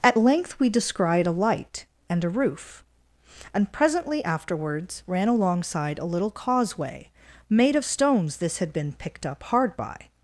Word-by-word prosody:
At 245 -2 +7
length 275 +10 +3
we 260 -3 +4
descried 175 -6 +2
a - - +2
light 210 +6 -1 0.2
and 175 0 0
a 175 - +1
roof, 240 +5 -3 0.7
and 200 +1 +1
presently 300 -1 +1
afterwards 160 -1 -4
ran 185 +4 +1
alongside 175 -8 0
a 155 - -7
little 175 +5 -1
causeway 250 +1 -2 0.4
made 245 +7 +5
of 295 -3 +2
stones 255 - +2
this 170 0 -2
had 175 -4 -3
been 150 -3 -4
picked - - -12
up 140 - -7
hard 245 +1 +2
by. - - -9
195 Hz, 160 wpm, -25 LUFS, 170-250 Hz, 0.7 s, At